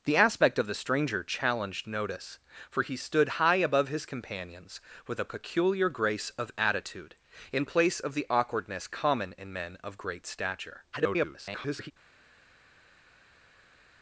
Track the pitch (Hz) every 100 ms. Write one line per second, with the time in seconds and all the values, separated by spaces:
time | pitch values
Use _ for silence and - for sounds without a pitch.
0 | - 151 220 - 147 - 104 101 - 135
1 | 147 104 87 - 127 120 101 92 - 107
2 | 104 90 - - _ - - - - 127
3 | - 156 151 - 165 185 165 139 139 147
4 | - 131 - 98 90 87 90 - - -
5 | - 110 101 110 - 170 180 190 185 117
6 | 107 107 - - 117 - 110 101 - 98
7 | 76 - _ - - 135 143 170 170 -
8 | 147 139 - 123 120 113 101 95 - -
9 | 151 127 92 - 98 95 85 90 101 98
10 | 98 87 - - 95 95 - - _ -
11 | 202 180 120 - - 101 139 143 151 _
12 | _ _ _ _ _ _ - - _ _
13 | _ - _ _ _ _ _ _ _ _